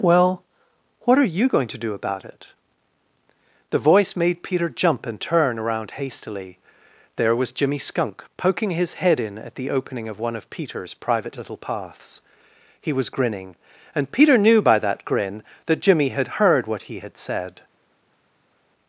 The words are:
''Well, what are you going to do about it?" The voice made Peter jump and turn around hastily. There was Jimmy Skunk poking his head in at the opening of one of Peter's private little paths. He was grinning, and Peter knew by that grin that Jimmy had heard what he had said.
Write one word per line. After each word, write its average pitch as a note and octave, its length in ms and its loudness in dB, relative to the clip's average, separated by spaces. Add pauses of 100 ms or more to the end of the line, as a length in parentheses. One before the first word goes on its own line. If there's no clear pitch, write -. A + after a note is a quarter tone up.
''Well, F3+ 400 4 (600)
what B3+ 180 4
are G#3+ 140 2
you G3+ 140 0
going D3 200 2
to A#2+ 100 -12
do A2 160 -4
about G2 320 -6
it?" - 220 -20 (1200)
The - 80 0
voice E3 380 4
made F3 260 0
Peter E3+ 260 -2
jump D3 380 0
and A2 160 -8
turn C#3 380 0
around A2 420 -4
hastily. G2 560 -10 (600)
There A#2 180 2
was B2 180 -2
Jimmy C#3+ 240 0
Skunk C3 460 -4 (120)
poking F#3+ 360 -2
his E3+ 240 -4
head E3+ 240 2
in G#2+ 180 -6
at A#2 160 -14
the C3 160 -6
opening B2+ 380 -4
of G#2+ 100 -8
one A#2 180 -4
of A2 140 -10
Peter's A2 460 -8
private A#2 420 -2
little A2+ 200 -10
paths. - 600 -8 (640)
He D#3+ 100 -4
was C3 200 -2
grinning, G2+ 420 -2 (400)
and C#3+ 180 -2
Peter C#4+ 280 6
knew A3 200 6
by B2 200 6
that G2+ 260 -2
grin G#2 380 -4 (240)
that D#3+ 140 0
Jimmy D#3 280 4
had B2+ 300 -6
heard E3+ 260 4
what A2 180 -4
he A2 160 -10
had G2+ 180 -12
said. F#2+ 440 -6 (1300)